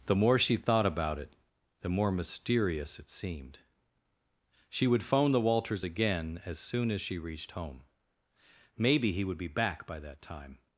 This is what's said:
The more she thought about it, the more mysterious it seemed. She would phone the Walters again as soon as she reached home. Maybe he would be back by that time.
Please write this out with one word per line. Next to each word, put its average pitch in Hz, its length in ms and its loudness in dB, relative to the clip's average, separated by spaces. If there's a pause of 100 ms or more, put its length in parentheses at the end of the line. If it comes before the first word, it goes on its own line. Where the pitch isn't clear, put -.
The 101 80 4
more 117 240 6
she 117 180 2
thought 113 300 4
about 78 320 0
it, 73 100 -10 (520)
the 90 80 -4
more 98 220 2
mysterious 90 880 -2
it 73 100 -20
seemed. 71 500 -10 (1080)
She - 200 0
would 120 160 4
phone 139 280 4
the 123 120 4
Walters 110 420 0
again 85 640 -2
as 85 140 -6
soon 120 320 -2
as 101 100 -2
she 92 180 -6
reached 80 320 -8
home. 71 320 -10 (920)
Maybe 120 340 4
he 95 140 0
would 90 140 -4
be 87 100 -6
back 98 380 -4
by 80 120 -8
that 73 220 -14
time. 69 380 -14 (180)